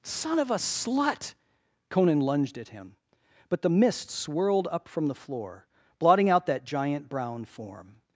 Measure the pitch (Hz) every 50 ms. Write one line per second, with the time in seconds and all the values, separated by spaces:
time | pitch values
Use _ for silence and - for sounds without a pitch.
0 | _ - - - - 311 330 320 285 254 226 180 - - - - - 233 254 277
1 | 285 302 - - - - - _ _ _ _ _ _ _ _ _ _ _ - 185
2 | 185 175 156 147 135 135 139 147 143 123 - 120 113 - 110 104 95 95 101 _
3 | _ _ _ _ _ _ _ _ _ _ 180 - - 175 170 190 240 233 - -
4 | - - - - - 156 147 165 190 202 196 196 180 165 170 165 _ - - 165
5 | 156 143 131 - - - 139 120 107 92 90 98 _ _ _ _ _ _ _ _
6 | 160 165 180 196 202 196 180 180 - - 139 127 131 - 151 139 139 143 143 147
7 | 147 123 135 135 123 120 117 117 110 - - - 113 98 98 95 90 92 104 113
8 | _ _ _